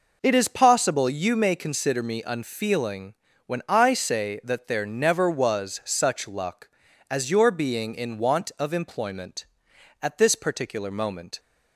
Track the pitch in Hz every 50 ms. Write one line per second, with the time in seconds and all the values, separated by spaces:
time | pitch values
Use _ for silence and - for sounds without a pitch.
0 | _ _ _ _ - 269 247 254 220 - _ - 262 247 247 233 - 196 160 143
1 | 131 127 139 147 170 220 240 220 220 196 175 - - 156 139 - - 143 127 123
2 | 117 117 113 113 - - 120 117 117 - - - 208 208 202 160 123 104 101 95
3 | 95 98 - _ _ _ _ _ _ - 123 123 - - 185 220 240 262 254 -
4 | - - 123 110 104 104 101 110 - 120 127 117 _ - 120 107 104 104 110 117
5 | 147 160 170 170 185 180 165 135 127 117 107 101 98 95 - - _ - - -
6 | 156 135 120 - - 113 98 98 92 90 - _ - _ _ _ _ _ _ _
7 | _ _ 135 139 127 127 175 208 226 240 185 160 151 131 120 117 110 110 113 -
8 | 120 120 113 107 110 127 143 165 196 - - - 143 147 165 175 170 - - -
9 | 113 101 95 95 92 - _ - - _ _ _ _ _ _ - - - _ _
10 | - 147 _ - 220 226 - - - 160 - - 131 - - 110 101 98 98 104
11 | 110 107 95 87 87 90 - - _ _ _ _ _ _ _